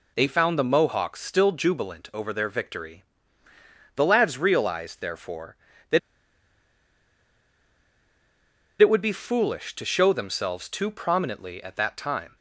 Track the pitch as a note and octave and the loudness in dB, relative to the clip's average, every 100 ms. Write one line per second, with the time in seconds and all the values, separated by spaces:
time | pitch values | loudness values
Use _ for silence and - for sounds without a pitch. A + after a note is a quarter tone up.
0 | _ - C3 E3+ E3+ E3 B2+ C#3+ D#3 G#2 | _ 0 0 2 2 2 2 4 2 0
1 | - - - F#3 G3+ F3 E3+ D#3 G2 E2 | -4 -8 -2 2 2 2 -2 0 -6 -8
2 | - G#2+ G#2+ G#2 G#2+ G2 - F2 D#2+ E2+ | -10 -8 -6 -4 -2 -4 -6 -10 -12 -16
3 | _ _ _ _ _ - - - _ - | _ _ _ _ _ -20 -20 -20 _ 0
4 | D#3 G#3+ G#3 B2+ F3+ E3+ G2+ E2 E2+ - | 4 4 4 2 2 2 0 -4 -10 -8
5 | F#2 E2 - D#2+ E2 - _ - _ E3 | -8 -8 -10 -10 -10 -18 _ -20 _ 0
6 | _ _ _ _ _ _ _ _ _ _ | _ _ _ _ _ _ _ _ _ _
7 | _ _ _ _ _ _ _ _ _ _ | _ _ _ _ _ _ _ _ _ _
8 | _ _ _ _ _ _ _ - G#3 G#3+ | _ _ _ _ _ _ _ 4 6 6
9 | G#3+ G3 - A#3+ F3+ E2+ - - A#2 - | 0 -4 -2 0 0 -2 -8 -10 -4 2
10 | F#3+ D3+ G2 - G2 F2+ - - G#3 G#3 | 4 2 -4 -4 -4 -6 -10 -6 -6 -4
11 | - F3+ D#3+ G#2 F#2+ F2+ F#2 - G#2+ - | -2 -2 -2 -6 -10 -12 -12 -4 -4 -4
12 | C#3+ B2+ E2 _ | -6 -6 -8 _